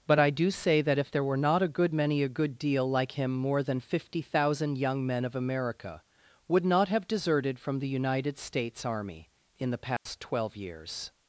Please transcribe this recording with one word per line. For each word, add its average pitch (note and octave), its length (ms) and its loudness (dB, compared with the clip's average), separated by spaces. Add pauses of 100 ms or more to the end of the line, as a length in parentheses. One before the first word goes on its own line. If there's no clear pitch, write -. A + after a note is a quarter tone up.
But D3+ 120 6
I D3 100 6
do D#3+ 220 2
say D#3 300 2
that C#3+ 180 2
if C#3 120 -4
there C#3+ 120 0
were C3+ 200 0
not D#3+ 180 4
a F#3+ 60 2
good E3 260 0
many D3 300 2
a C3+ 60 0
good C#3 280 -2
deal C3+ 320 0
like C3 240 0
him C3 220 -2
more C#3 280 0
than C3 160 -2
fifty E3 420 -4
thousand D3 560 0
young C3+ 280 -2
men B2 200 0
of B2 100 -6
America B2+ 680 -4 (460)
would F3 180 2
not F#3 240 4
have G#3 180 0
deserted C#3+ 520 0
from C3+ 220 -4
the C#3 80 -4
United C3+ 500 -2
States - 460 -6
army G2+ 440 -6 (300)
in B2+ 120 -2
the B2 140 -6
past - 360 -6
twelve A2 360 -4
years. E2+ 540 -10 (180)